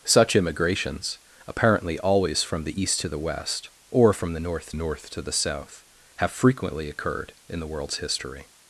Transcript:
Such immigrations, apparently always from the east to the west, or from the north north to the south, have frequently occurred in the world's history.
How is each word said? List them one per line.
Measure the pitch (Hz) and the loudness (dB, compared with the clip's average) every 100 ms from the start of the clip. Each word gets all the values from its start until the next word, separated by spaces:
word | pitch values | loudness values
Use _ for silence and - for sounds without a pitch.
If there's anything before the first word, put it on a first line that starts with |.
Such | - 120 117 | 6 6 6
immigrations, | 107 85 78 85 92 - 76 - - _ - - | 4 2 0 0 0 -4 -6 -8 -10 _ -20 -12
apparently | - 117 101 85 82 | 2 4 4 0 -2
always | 95 98 87 76 | 2 2 2 -2
from | - 82 | -2 -4
the | 78 80 | -4 -2
east | 92 - | -2 -2
to | 90 | -4
the | 76 | -4
west, | 80 71 - - - _ _ | -4 -4 -6 -8 -10 _ _
or | 131 117 | 6 6
from | 98 87 | 6 -2
the | 80 | -4
north | 85 82 - | -4 -4 -6
north | 78 82 76 - | -4 -4 -4 -8
to | - | -10
the | 73 | -4
south, | - - 73 - - _ _ _ - | -2 -2 -4 -10 -20 _ _ _ -4
have | 90 | -4
frequently | - 127 131 92 76 76 | 6 6 6 -4 -6 -6
occurred | - - - - - - | -6 -4 -4 -8 -16 -10
in | 87 | -8
the | 78 | -6
world's | 78 71 - | -6 -6 -6
history. | 78 - 65 67 - _ | -4 -6 -6 -12 -16 _